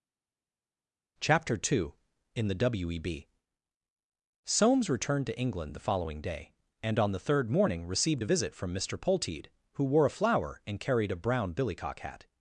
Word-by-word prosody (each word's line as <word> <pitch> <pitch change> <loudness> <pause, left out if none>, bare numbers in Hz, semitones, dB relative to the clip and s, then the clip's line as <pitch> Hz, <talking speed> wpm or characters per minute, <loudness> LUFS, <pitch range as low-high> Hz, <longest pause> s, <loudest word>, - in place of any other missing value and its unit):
CHAPTER - - +3
two - - 0 0.4
IN 115 -3 -1
THE 100 -1 0
WEB 85 0 -5 1.2
Soames 240 +2 +5
returned 140 -1 0
to 115 0 -6
England 85 -13 -4
the - - -12
following 80 -5 -2
day, - - -8 0.3
and 110 0 0
on 100 - +4
the 95 - -4
third 140 -3 +1
morning 85 -6 +2
received 120 - +2
a 110 - -3
visit 185 - +1
from 95 -3 -6
Mister 95 0 -3
Polteed, 170 - -1 0.2
who 140 - -1
wore 150 +3 +5
a - - -2
flower 220 +3 +1
and 100 -2 -6
carried 110 -6 +1
a - - -3
brown 115 +1 -1
billycock - - -4
hat. - - -11
110 Hz, 160 wpm, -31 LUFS, 90-140 Hz, 1.2 s, Soames